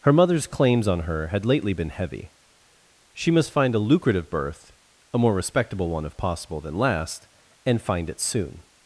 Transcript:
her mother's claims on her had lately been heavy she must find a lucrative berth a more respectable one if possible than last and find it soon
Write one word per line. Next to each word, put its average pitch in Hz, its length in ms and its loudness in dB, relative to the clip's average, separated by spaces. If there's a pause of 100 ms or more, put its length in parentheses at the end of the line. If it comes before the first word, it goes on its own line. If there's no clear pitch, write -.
her 143 120 6
mother's 175 340 4
claims 120 400 2
on 87 140 2
her 80 260 -4
had 98 180 -4
lately 113 280 2
been 82 160 -2
heavy 78 420 -8 (800)
she - 160 -2
must 165 220 2
find 131 240 2
a 110 40 2
lucrative 107 500 2
berth 73 440 -6 (400)
a 123 60 0
more 117 160 4
respectable 92 540 -2
one 78 160 -4
if 76 120 -12
possible 85 420 -6
than 76 160 -10
last 95 520 -4 (380)
and 120 160 0
find 87 280 -4
it - 100 -12
soon 85 440 -6 (220)